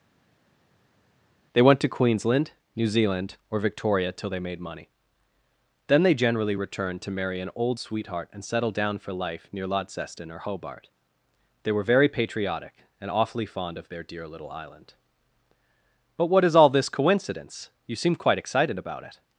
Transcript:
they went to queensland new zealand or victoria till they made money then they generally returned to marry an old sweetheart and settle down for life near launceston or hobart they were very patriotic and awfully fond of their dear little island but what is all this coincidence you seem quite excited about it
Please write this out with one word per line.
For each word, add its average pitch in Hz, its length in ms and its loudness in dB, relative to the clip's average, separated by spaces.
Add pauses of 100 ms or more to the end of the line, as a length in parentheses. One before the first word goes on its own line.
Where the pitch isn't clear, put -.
(1500)
they 123 100 4
went 135 180 8
to 147 80 0
queensland 120 640 2 (240)
new 113 100 0
zealand 101 500 0 (140)
or 110 80 -2
victoria 98 540 0
till 98 180 -8
they 95 100 -6
made 90 200 -8
money 80 300 -14 (960)
then 151 160 4
they 185 100 4
generally 117 420 0
returned 95 480 -4
to 101 80 -8
marry 95 300 -4
an 92 140 -8
old 120 260 -2
sweetheart 95 540 -8
and 92 120 -14
settle 117 280 -2
down 104 260 -2
for - 140 -10
life 90 400 -8
near 95 160 -6
launceston 90 640 -6
or 82 80 -14
hobart 78 480 -10 (760)
they 107 100 -2
were 104 120 0
very 127 240 6
patriotic 95 760 -4 (160)
and 98 120 -8
awfully 110 340 0
fond 90 320 -6
of 87 140 -14
their 85 120 -10
dear 82 240 -12
little 78 240 -14
island 76 440 -16 (1200)
but 165 140 0
what 185 160 6
is 165 100 4
all 151 140 12
this 131 180 2
coincidence 139 840 -2 (180)
you 117 80 -6
seem 170 180 0
quite 104 240 2
excited 127 400 -2
about 78 240 -12
it - 160 -20 (200)